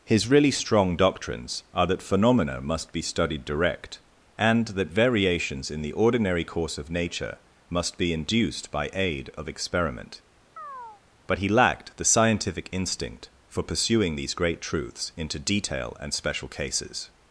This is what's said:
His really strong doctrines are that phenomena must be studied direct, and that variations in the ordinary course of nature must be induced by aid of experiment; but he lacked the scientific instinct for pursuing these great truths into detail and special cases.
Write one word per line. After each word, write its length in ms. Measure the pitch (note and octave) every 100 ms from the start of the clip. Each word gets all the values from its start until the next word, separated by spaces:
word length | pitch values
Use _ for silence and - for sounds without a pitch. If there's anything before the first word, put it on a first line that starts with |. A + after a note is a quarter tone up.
His 240 | - A2+ G#2+
really 240 | C#3+ C#3+
strong 460 | - - G#2+ F#2 E2+
doctrines 640 | F#2 - - A#1+ A#1+ - -
are 140 | - F2
that 140 | F#2
phenomena 580 | - G2 A2+ B2 D2+ B1+
must 320 | C#2 D#2+ -
be 100 | E2
studied 440 | - - D#2+ D2+
direct, 540 | C2 D2 E2+ - - - _ _ _ -
and 300 | A2 A#2 A2+
that 220 | F#2+ F#2
variations 800 | F2 B2 A2+ F#2+ E2+ - C#2 C#2
in 120 | D2+
the 100 | D2+
ordinary 500 | E2+ A2+ B2 G2+ F2
course 340 | E2 E2+ D#2+ -
of 120 | D2+
nature 480 | E2+ F2 - A1+ - _ _ _
must 280 | F2 E2+ -
be 140 | F2+
induced 600 | D#2+ D2 A2+ F#2+ - -
by 180 | D2 D2
aid 360 | F#2+ F#2+ C#2+ B1+ -
of 100 | D2
experiment; 760 | C#2 - F2+ E2 A#1+ - - _ _ _ D#5 D5+ C5+ A#4 G#4+ _ _ -
but 140 | F#3
he 80 | G2
lacked 480 | A2 A2 - - -
the 80 | E2+
scientific 640 | A2+ A2+ G#2 - E2 -
instinct 580 | F#2 F2+ - A#1+ - - _ _
for 140 | -
pursuing 540 | E2 E2 - A2+ F2+ D2
these 180 | C2+
great 260 | - E2+ D#2+
truths 520 | - E2 A#1+ - - -
into 240 | D#2 D#2
detail 560 | C#2+ G#2 - C2+ A#1 -
and 140 | D2
special 340 | - D2+ C#2+ C2+
cases. 600 | - C#2 - - - - _ _